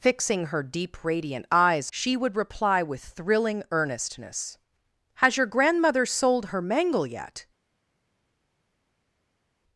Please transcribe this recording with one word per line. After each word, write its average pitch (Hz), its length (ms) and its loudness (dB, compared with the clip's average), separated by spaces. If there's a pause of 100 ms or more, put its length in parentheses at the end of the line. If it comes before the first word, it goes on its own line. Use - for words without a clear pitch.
Fixing 214 460 0
her 147 160 -2
deep 170 400 -8
radiant 160 480 -4
eyes 170 400 4
she 254 260 -2
would 233 180 -2
reply 196 460 0
with 147 240 -4
thrilling 208 640 0
earnestness, 131 840 -4 (600)
"Has 262 200 4
your 262 80 2
grandmother 269 640 2
sold 247 400 2
her 180 160 -4
mangle 233 420 0
yet?" 117 400 -10 (2250)